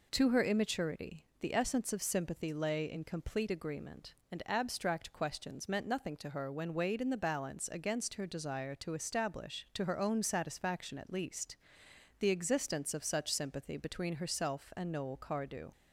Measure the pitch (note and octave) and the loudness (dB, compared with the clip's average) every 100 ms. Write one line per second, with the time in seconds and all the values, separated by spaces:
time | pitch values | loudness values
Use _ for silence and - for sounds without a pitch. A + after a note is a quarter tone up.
0 | _ - C4+ A#3+ - G#3+ G#3+ - E3 - | _ 4 8 8 6 4 4 2 0 -2
1 | - D#3+ _ _ - A3+ B3+ B3+ - G#3 | -8 -10 _ _ 0 2 4 2 2 -2
2 | - G3 E3+ E3 D#3+ D3+ D#3 D3+ D#3 E3 | 2 2 0 -2 -2 0 2 2 0 -4
3 | D#3 E3+ - G#3+ A3 F3 D#3 C#3+ - - | -4 -4 -2 -2 0 -2 -2 -4 -8 -12
4 | - - _ F3 - G#3 B3 - F#3 E3 | -16 -20 _ -8 0 0 0 0 2 0
5 | - - D3+ - - C3+ - G3+ - C4 | -4 -2 -2 -2 -8 -8 -2 -2 0 -2
6 | - D3+ D3 C#3 C3+ C#3+ E3 D#3+ F3 A3 | -2 -6 -6 -4 -4 -2 -2 2 2 2
7 | B3+ B3 E3 D3 C3+ C#3+ - E3+ G3 A#3 | 0 2 2 0 -2 -6 -6 -2 0 0
8 | - - F#3+ E3+ D3+ C3+ C3+ C#3 - D#3+ | -2 -4 -4 -4 -2 -2 -2 -4 -4 -4
9 | - A#3 A3 - - - - - F#3 F3 | -2 0 0 -2 -8 -8 -8 -2 0 2
10 | G3+ A3 G3+ F#3 D#3 - F#3 F3 - C#3 | 4 4 4 2 0 -2 -2 -2 -4 -8
11 | - F#3 E3+ - - - - - - - | -4 -2 -2 -4 -8 -10 -20 -20 -20 -20
12 | - _ G#3 F#3 F3 C4+ - D#3 C#3+ D#3 | -20 _ 4 4 4 2 2 -2 0 -2
13 | - D#3 - - C#3+ C#3 - D3 D#3 - | 0 0 2 0 0 -4 -4 -6 -4 -2
14 | F3 D#3 F3 - D#3 C#3 - - F3 D#3 | -2 0 -2 0 0 0 -6 -6 -2 -2
15 | C3+ C3 - D3 C#3 C3+ - - _ | -2 -6 -4 -2 -2 -6 -10 -14 _